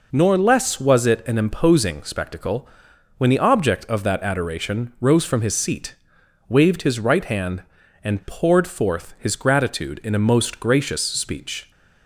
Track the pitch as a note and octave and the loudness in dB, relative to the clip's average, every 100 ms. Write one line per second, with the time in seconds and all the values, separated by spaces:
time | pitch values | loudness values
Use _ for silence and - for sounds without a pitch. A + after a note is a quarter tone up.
0 | _ C3 F3+ F#3+ G3+ B3+ - - C3+ B2+ | _ 2 2 4 4 2 0 -2 4 4
1 | A#2+ A2+ - A2+ G#2+ - E3 E3+ G#2 D#2 | 4 0 0 -2 -2 2 4 4 2 -6
2 | - - D#2 E2+ F#2 A2+ - - _ _ | -10 -8 -8 -8 -4 -4 -6 -20 _ _
3 | _ _ B2 C3 G3 B3+ C#3 F2+ - A2 | _ _ 2 2 2 2 2 -2 -4 -4
4 | G2+ F#2+ G2+ F#2 E2+ E2 - G#2 A#2+ - | -2 -2 -4 -4 -4 -6 -6 -6 -6 -2
5 | B2+ E3 - B2 A2 - - A#2 - _ | 2 2 2 -2 0 -2 -4 -6 -8 _
6 | _ _ _ _ _ B2+ E3 F3+ D3 A#2 | _ _ _ _ _ 4 4 2 -2 -2
7 | A2 E3 - G#2 F2+ F#2 - _ _ _ | 0 0 0 -4 -4 -6 -10 _ _ _
8 | G#2+ G2+ - - E3 F3+ F3+ - G#2 E2+ | -4 -4 -6 -2 2 2 0 -4 -2 -2
9 | - - G#2 - C3 C#3 B2 - C#2 - | -8 -8 -6 -2 0 2 0 -4 -10 -8
10 | A2 G#2 G#2+ A#2+ A2+ - A2 C#3 C#3+ - | -4 0 2 2 0 -6 0 0 0 -6
11 | - - - D2+ - - - _ _ _ | -6 -6 -8 -10 -10 -14 -14 _ _ _